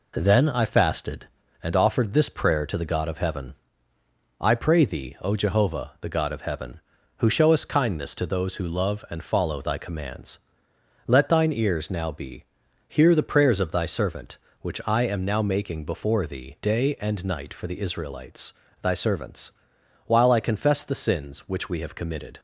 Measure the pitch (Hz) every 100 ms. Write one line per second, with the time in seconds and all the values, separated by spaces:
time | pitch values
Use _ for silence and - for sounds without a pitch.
0 | _ - 90 110 151 123 113 117 85 -
1 | - 73 - _ _ _ 85 92 107 -
2 | 107 127 143 - 90 78 73 85 82 80
3 | 78 78 85 71 64 67 _ _ _ _
4 | _ _ _ _ 104 120 - 170 127 76
5 | 67 - 95 107 98 101 101 78 65 _
6 | 85 82 76 71 - 71 60 60 _ _
7 | _ _ 113 - 156 160 - 180 208 165
8 | 71 - 85 92 92 - 87 87 95 104
9 | - 82 - 104 85 71 69 76 - 80
10 | 69 - - - _ _ _ _ _ _
11 | - 127 147 160 160 131 110 82 - 90
12 | 80 76 67 62 _ _ _ _ _ -
13 | 165 160 - 147 143 95 85 87 85 -
14 | 98 - - - _ _ 90 - - 110
15 | 120 101 95 107 104 98 98 80 78 82
16 | 107 113 76 69 65 - 104 110 139 -
17 | 107 101 92 76 73 - 87 90 95 -
18 | 73 65 65 - - _ _ _ 92 90
19 | 113 90 58 - - _ _ _ _ _
20 | - 113 127 117 - 107 147 147 - 139
21 | - 85 71 69 - 92 - 85 80 -
22 | 85 78 73 -